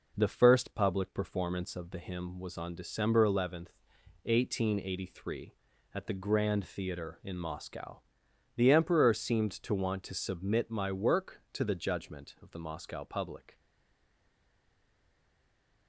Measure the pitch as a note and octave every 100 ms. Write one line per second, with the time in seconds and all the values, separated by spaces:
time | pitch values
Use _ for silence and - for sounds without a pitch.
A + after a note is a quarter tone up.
0 | _ G2+ G#2 - B2 B2+ - - G2 F#2
1 | F#2+ - F#2 F#2 F2 F2+ F2 F#2 F2 F2
2 | F2 F2+ F2+ F2+ F2+ E2+ E2+ F2 F2 -
3 | G#2+ A2+ G#2+ G2 F2+ E2+ F#2 _ _ _
4 | - - - A#2 B2+ - A2 G2+ F#2+ F#2
5 | F#2+ - - C#2+ C#2 _ _ _ _ G2+
6 | - F#2+ G2 G#2+ G#2+ G#2 F#2 - F#2 F2
7 | E2 - F#2+ F2+ E2+ D2+ - - - -
8 | _ _ _ _ _ - B2 D3+ D#3 E3+
9 | B2+ G#2+ - A2+ G#2+ - - G2+ F#2+ F#2+
10 | - F#2+ - F2 G2 A2 - A2 G2 F#2+
11 | A2 F3+ - - _ - G#2+ F2+ - F2+
12 | - D2+ C#2+ - F#2+ E2+ E2 D#2 - D2+
13 | D2 G2 F2 D2 - _ _ _ _ _
14 | _ _ _ _ _ _ _ _ _ _
15 | _ _ _ _ _ _ _ _